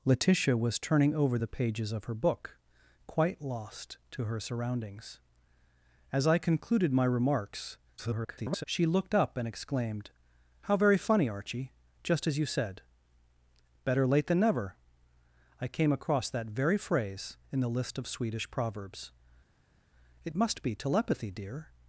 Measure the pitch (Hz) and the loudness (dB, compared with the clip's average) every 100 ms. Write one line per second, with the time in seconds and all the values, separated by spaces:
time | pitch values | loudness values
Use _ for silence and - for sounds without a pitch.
0 | 131 127 - 185 - 120 117 - - 151 | 4 4 4 4 4 2 0 -2 2 4
1 | 143 151 139 120 117 - 120 110 107 110 | 4 4 2 2 -2 -2 -2 0 -4 -4
2 | - 110 170 123 - - _ _ _ _ | -6 0 0 0 -10 -20 _ _ _ _
3 | - - 165 - 143 120 104 - - - | -4 0 0 0 -6 -6 -8 -14 -16 -18
4 | _ - 110 113 - 120 120 123 107 101 | _ -6 -4 -4 -4 -4 -2 -2 -4 -10
5 | - - _ _ _ _ _ _ _ _ | -16 -20 _ _ _ _ _ _ _ _
6 | _ 135 147 165 170 160 - 233 170 127 | _ 0 2 2 2 0 2 2 4 4
7 | 127 123 127 135 101 - - - _ - | 4 2 2 0 -2 -12 -14 -16 _ -10
8 | 120 113 113 - 117 - - - 165 185 | -4 -4 -6 -6 -6 -6 -6 0 2 2
9 | - 214 151 - 117 - - 135 113 107 | 2 0 2 -2 -6 -6 -4 -2 -2 -4
10 | - _ _ _ _ _ - 202 202 196 | -10 _ _ _ _ _ -2 4 6 4
11 | - 220 127 101 - 120 135 _ _ _ | 4 4 4 -2 -6 -8 -8 _ _ _
12 | - 165 165 143 151 - 107 95 - _ | -2 0 0 -2 -2 -2 -4 -6 -20 _
13 | _ _ _ _ _ _ _ _ - 127 | _ _ _ _ _ _ _ _ 0 2
14 | 127 143 147 175 220 143 98 - _ _ | 4 4 4 4 4 2 -4 -10 _ _
15 | _ _ _ _ _ _ 131 - 156 135 | _ _ _ _ _ _ -8 0 2 2
16 | - 139 - 123 113 107 143 202 - 160 | 0 0 0 -6 -4 -2 0 0 0 0
17 | 104 98 - - - 135 120 120 123 - | 0 -8 -12 -16 -4 -2 0 -2 -2 -6
18 | 123 - 117 110 - - 117 101 98 - | -8 -4 -4 -4 -6 -4 -4 -4 -12 -14
19 | - _ - - _ _ _ _ _ _ | -18 _ -20 -20 _ _ _ _ _ _
20 | - - 170 156 220 - 127 104 139 175 | -20 -12 -8 -2 -2 0 -4 -4 0 0
21 | - - 107 95 98 139 160 - | 0 -4 -4 -8 -8 -10 -12 -20